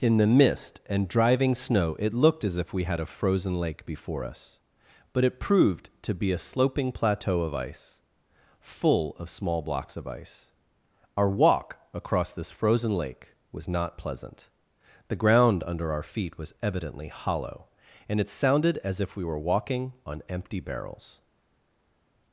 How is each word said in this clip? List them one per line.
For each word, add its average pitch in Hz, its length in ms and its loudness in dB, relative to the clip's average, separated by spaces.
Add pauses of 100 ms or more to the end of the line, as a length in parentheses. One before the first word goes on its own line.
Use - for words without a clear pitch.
In 113 160 4
the 107 80 6
mist 117 600 4
and 98 200 0
driving 123 460 2
snow 90 460 0
it 107 120 0
looked 143 320 4
as 90 140 -2
if 87 160 -4
we 92 120 -2
had 85 140 -2
a 80 60 -4
frozen 95 540 -2
lake 82 260 -6
before 73 400 -6
us; - 380 -12 (500)
but 127 140 2
it - 160 -2
proved 131 480 2 (140)
to 104 100 -2
be 95 180 0
a 85 60 0
sloping 131 520 0
plateau 101 520 0
of 78 120 -2
ice, - 480 -10 (600)
full 98 560 0
of 85 120 -10
small 85 320 -2
blocks 71 360 -6
of 67 100 -10
ice. - 460 -14 (640)
Our 101 100 4
walk 107 540 2 (100)
across 95 400 -2
this 82 180 -8
frozen 110 460 0
lake 71 400 -6 (160)
was 82 160 -8
not 87 300 -2
pleasant. - 520 -10 (600)
The 95 100 -2
ground 110 440 6
under 82 280 -2
our 76 120 -2
feet - 340 -6
was 78 240 -10
evidently 80 480 -6
hollow, - 580 -6 (400)
and 107 140 0
it 98 80 -2
sounded 151 480 2
as 98 240 -2
if - 160 -4
we 90 80 -4
were 78 240 -2
walking 127 420 -2 (140)
on 76 240 -8
empty 92 320 -6
barrels. 53 580 -10 (1120)